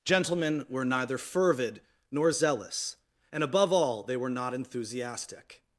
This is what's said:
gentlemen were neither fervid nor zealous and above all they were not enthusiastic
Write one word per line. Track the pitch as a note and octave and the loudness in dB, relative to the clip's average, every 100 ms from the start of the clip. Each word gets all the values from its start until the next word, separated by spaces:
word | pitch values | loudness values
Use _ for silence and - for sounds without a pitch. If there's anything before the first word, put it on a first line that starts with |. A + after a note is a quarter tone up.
gentlemen | - F#3 D#3+ F3 D#3 D3+ - | 2 2 2 0 0 -2 -4
were | B2+ | -4
neither | C3 B2+ B2+ C3 | 0 0 0 -6
fervid | - F3+ F#3 C3 A#2 G#2 _ _ _ | -2 2 4 2 0 -6 _ _ _
nor | C#3 D#3+ | 2 2
zealous | D#3 D#3 B2 F#2+ - - - _ _ _ | 4 2 2 -4 -8 -8 -12 _ _ _
and | D#3 | -4
above | D3 F#3 G3 | 0 4 4
all | F3+ C#3+ A2 | 4 4 0
they | G#2 B2+ | -4 -2
were | B2+ | -2
not | B2+ B2 | -2 -4
enthusiastic | B2+ B2+ B2 A2 B2 A#2+ A2+ - - _ - _ | -4 -6 -6 -6 -6 -8 -8 -12 -16 _ -20 _